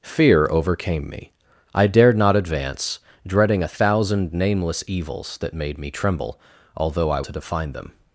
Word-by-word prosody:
Fear 140 Hz, -, +5 dB
overcame 80 Hz, -3 st, -2 dB
me; -, -, -14 dB, 0.4 s
I 100 Hz, +1 st, +5 dB
dared 115 Hz, +3 st, +7 dB
not 100 Hz, -1 st, +4 dB
advance, 80 Hz, -9 st, -3 dB, 0.3 s
dreading 105 Hz, +1 st, +3 dB
a 85 Hz, -, -2 dB
thousand 105 Hz, -3 st, 0 dB
nameless 90 Hz, -2 st, -1 dB
evils 90 Hz, -6 st, -7 dB
that -, -, -7 dB
made 75 Hz, -3 st, -6 dB
me 70 Hz, -1 st, -10 dB
tremble, 90 Hz, -1 st, -4 dB, 0.4 s
although 80 Hz, 0 st, -1 dB
I 70 Hz, -2 st, -1 dB
to 70 Hz, -, -9 dB
define 80 Hz, -4 st, -6 dB
them. -, -, -13 dB
85 Hz, 155 wpm, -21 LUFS, 80-100 Hz, 0.4 s, dared